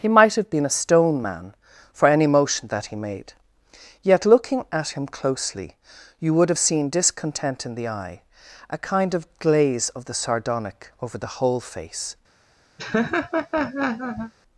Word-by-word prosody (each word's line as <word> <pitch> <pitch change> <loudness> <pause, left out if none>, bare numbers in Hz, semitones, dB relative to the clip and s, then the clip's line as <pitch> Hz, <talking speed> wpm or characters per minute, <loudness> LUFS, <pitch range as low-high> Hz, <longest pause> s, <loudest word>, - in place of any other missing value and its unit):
He 215 - 0
might 220 0 +8
have 220 -2 -2
been 150 -3 0
a 140 - +1
stone 165 -6 +4
man, 95 -1 -9 0.4
for - - +4
any 150 +2 +6
motion 145 -5 +3
that 105 -1 -4
he - - -12
made. 105 -2 -10 0.7
Yet 190 -1 +4
looking 245 +4 +5
at 155 -3 -3
him 140 0 -7
closely 130 -1 -4 0.5
you 160 -1 0
would 175 +1 +5
have 175 -2 +1
seen 150 -5 +2
discontent 155 -6 0
in 120 -2 -10
the 120 -1 -6
eye, 95 -5 -10 0.5
a 155 - -7
kind 190 +3 -1
of 170 -2 -3
glaze 145 -7 +3
of 125 - -12
the 120 - -12
sardonic 115 -4 -4
over - - -9
the - - -10
whole 125 -1 0
face. - - -9
145 Hz, 150 wpm, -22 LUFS, 120-170 Hz, 0.7 s, might